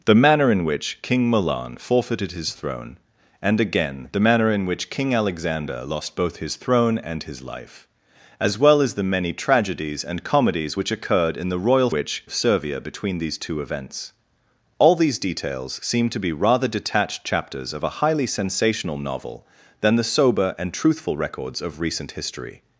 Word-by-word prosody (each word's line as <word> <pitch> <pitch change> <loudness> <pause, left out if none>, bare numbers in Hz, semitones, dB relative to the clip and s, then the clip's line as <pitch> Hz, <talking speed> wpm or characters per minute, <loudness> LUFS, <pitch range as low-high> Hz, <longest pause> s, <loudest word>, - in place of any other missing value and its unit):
The 110 - +8
manner 145 +1 +7
in 95 -6 +1
which 75 -2 -3
King 125 -1 +2
Milan 80 - 0
forfeited 115 -6 -1
his 85 -3 -4
throne, - - -9 0.4
and 105 +3 +2
again 70 - -1
the 100 - 0
manner 110 +1 +5
in 100 -2 0
which 90 -1 -3
King 135 -2 -2
Alexander 80 - -2
lost 75 +1 -6
both 90 -3 -2
his 80 - -5
throne 120 -2 +2
and 80 -7 -7
his 70 -4 -11
life, - - -13 0.5
as 100 0 +1
well 145 +3 +7
as 130 -6 0
the 100 - -2
many 95 -2 0
tragedies 75 -3 0
and 85 0 -7
comedies 85 - +1
which 95 - -2
occurred 85 -6 0
in 90 - -5
the 90 0 -2
royal 125 +5 +4
which 75 - -3
of - - -14
Servia - - +1
between 95 -4 -5
these 80 -3 -4
two 75 -3 -5
events, 65 -2 -8 0.7
all 165 +4 +8
these 155 -9 +2
details 65 -8 -5
seem 120 -1 +1
to - - -5
be 90 -4 -1
rather 75 - +3
detached - - -1
chapters 65 -2 -3
of - - -8
a - - -4
highly 150 -3 +2
sensational 100 -6 -1
novel 70 -2 -8 0.4
than 105 +1 +5
the 115 -1 +2
sober 120 -10 +3
and 90 0 -5
truthful 160 +5 +1
records 65 -1 -5
of - - -7
recent 80 -1 -3
history. - - -8
95 Hz, 175 wpm, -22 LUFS, 80-120 Hz, 0.7 s, The